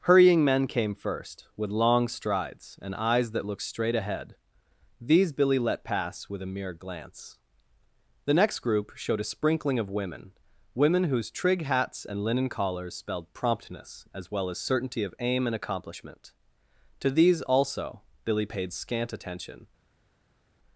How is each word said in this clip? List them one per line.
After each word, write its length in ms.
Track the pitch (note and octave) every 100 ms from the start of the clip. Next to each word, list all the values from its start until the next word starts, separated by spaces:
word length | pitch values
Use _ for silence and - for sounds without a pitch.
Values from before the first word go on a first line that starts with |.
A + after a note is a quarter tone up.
Hurrying 380 | - F#3 F3+ E3+
men 220 | D3 C3+
came 300 | C3+ B2+ G#2+
first, 500 | G2+ G#2+ D#2+ - - -
with 140 | - G#2
long 380 | G#2+ A#2 A#2+ A#2+
strides, 720 | - G#2+ G2 D2+ - - -
and 140 | G2
eyes 380 | F#2 A2+ B2 A#2
that 120 | A2
looked 160 | G2+ G2+
straight 320 | - - A2+
ahead. 400 | A#2 G2+ F#2 - - _ _ _ _ _ _
These 320 | A#2+ E3 F#3
Billy 280 | C#3 C3+ C3
let 240 | A#2 G2
pass 440 | - G2+ F2 - -
with 140 | G2
a 140 | F#2+
mere 180 | F#2+ F#2+
glance. 640 | E2 F#2+ E2+ A#1 - - - _ _ _ _ _ _ _ _
The 80 | -
next 260 | D#3 G#3 -
group 340 | A#2+ G#2+ G#2
showed 240 | - - G#2
a 140 | G#2+
sprinkling 460 | - D3+ D#3+ D3 B2+
of 100 | G2
women 420 | G2+ F#2+ C2+ F2+ _ _ _ _
women 300 | A#2+ D3 F3+
whose 260 | F3 B2+ A2
trig 360 | - F3+ F#3
hats 400 | C#3+ C3 - -
and 180 | - G2+
linen 240 | G#2+ B2 C3
collars 480 | - G2 F#2 F2+
spelled 360 | - - F#2 E2+
promptness 720 | - B2 A#2 - F2+ - - -
as 180 | G2 F2
well 180 | G2+ F#2
as 80 | F2+
certainty 460 | - B2+ B2+ -
of 100 | G2 -
aim 260 | A#2+ B2+
and 100 | B2
accomplishment. 760 | A2+ - F#2 F2 - D2+ - - _ _ _ _ _ _ _
To 100 | C#3
these, 300 | C#3 F3 E3+
also, 580 | - C3 C#3 - D2+ - _ _
Billy 220 | - G#2+ G#2
paid 260 | G2+ F#2
scant 400 | - - A#2 A#2
attention. 540 | G#2 - F2+ - C#2 - _ _ _ _ _ _ _ _ _ _